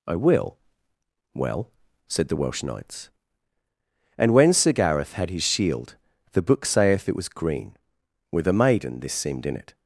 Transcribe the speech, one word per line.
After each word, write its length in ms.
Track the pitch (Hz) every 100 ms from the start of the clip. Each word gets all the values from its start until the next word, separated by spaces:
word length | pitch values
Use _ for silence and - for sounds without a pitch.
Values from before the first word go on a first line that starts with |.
| -
I 80 |
will 420 | 85 151 151 - _ _ _ _ _ _ _ _
well, 360 | - 64 60 113 _ _ _ _
said 200 | - 78
the 80 |
Welsh 300 | 78 65 -
knights. 460 | 69 53 - - - _ _ _ _ _ _ _ _ _ _ -
And 160 | 117
when 200 | 120 156
Sir 180 | 180 165
Gareth 420 | 127 87 76 71
had 160 | - 87
his 140 | 90
shield, 520 | - - 92 62 62 - _ _ _
the 80 | 98
book 240 | 87 139
saith 420 | - 117 101 98 -
it 80 |
was 140 | - 87
green, 480 | - 82 69 50 _ _ _ _ _ _
with 160 | 85 82
a 60 |
maiden 480 | 98 131 110 64 62
this 120 | 67
seemed 320 | - 73 67
in 100 | 69
it. 180 | 62 - _